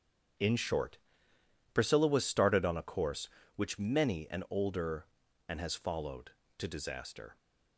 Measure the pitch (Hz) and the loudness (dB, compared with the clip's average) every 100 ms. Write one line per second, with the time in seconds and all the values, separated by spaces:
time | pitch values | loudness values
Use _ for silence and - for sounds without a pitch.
0 | _ _ _ _ 101 117 - 76 65 - | _ _ _ _ 2 2 0 -2 -2 -10
1 | _ _ _ _ _ _ _ - 113 151 | _ _ _ _ _ _ _ 2 4 4
2 | 156 143 - - 101 98 87 85 - - | 6 4 2 4 6 6 2 -2 -4 -2
3 | 78 - - - _ - 101 - 104 143 | -2 -4 -12 -16 _ -6 -4 -2 -2 2
4 | 147 82 78 92 - 98 101 90 82 78 | 2 -2 -4 -8 -4 0 0 -2 -4 -4
5 | - _ _ _ - 82 85 - 92 82 | -8 _ _ _ -10 -6 -6 -4 -4 -4
6 | 73 65 - _ _ - 92 80 69 65 | -6 -10 -14 _ _ -10 -8 -6 -8 -8
7 | - - 55 - _ _ _ | -10 -14 -16 -18 _ _ _